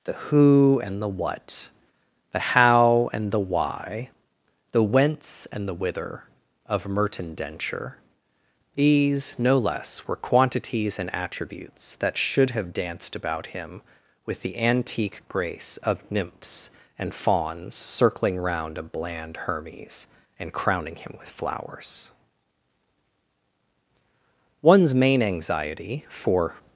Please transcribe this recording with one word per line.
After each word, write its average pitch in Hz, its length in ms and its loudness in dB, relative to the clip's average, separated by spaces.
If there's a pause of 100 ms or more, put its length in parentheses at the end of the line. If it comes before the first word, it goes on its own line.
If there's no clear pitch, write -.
The 87 80 -6
who 139 680 6
and 98 160 -6
the 104 80 -2
what, - 600 -6 (640)
the - 60 -2
how 120 720 4
and 107 160 -4
the 107 100 0
why, 92 680 -4 (640)
the 117 100 4
whence 135 720 2
and 101 160 -6
the 92 80 -4
whither 85 480 -6 (440)
of 101 200 -2
Merton 98 480 -2
Densher, 78 640 -8 (760)
these, 143 640 2
no 127 220 4
less, - 480 -2
were 95 80 -4
quantities 120 840 0
and 90 160 -6
attributes - 840 -8
that 95 200 -2
should 131 340 2
have 98 220 -6
danced 87 420 -6
about 80 320 -6
him 87 340 -12 (440)
with - 160 -6
the 95 160 -8
antique 117 680 0
grace - 560 -2
of - 260 -2
nymphs - 640 -2 (260)
and 92 160 -6
fauns 85 640 -2
circling - 640 2
round 82 400 -4
a 82 40 -10
bland 80 640 -8
Hermes - 640 -8 (320)
and 87 140 -8
crowning 85 420 -2
him - 240 -16
with - 100 -20
flowers. - 800 -8 (2500)
One's 165 320 8
main 131 260 4
anxiety, 85 880 -2
for 90 460 0 (200)